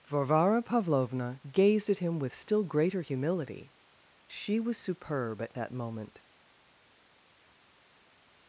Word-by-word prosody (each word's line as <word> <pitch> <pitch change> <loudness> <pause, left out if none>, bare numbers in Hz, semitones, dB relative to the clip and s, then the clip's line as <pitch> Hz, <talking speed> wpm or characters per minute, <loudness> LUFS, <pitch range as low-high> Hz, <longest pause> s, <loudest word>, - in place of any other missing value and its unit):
Varvara 155 - +4
Pavlovna 135 - 0
gazed 205 +7 +5
at 200 -1 +2
him 170 -2 -1
with 130 -3 -4
still 210 0 +1
greater 175 +2 +1
humility. 150 +2 -4 0.5
She 210 +2 -2
was 235 0 -2
superb 135 - -4
at 115 - -7
that 120 -1 -6
moment. 115 -3 -9
155 Hz, 105 wpm, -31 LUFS, 130-200 Hz, 0.5 s, gazed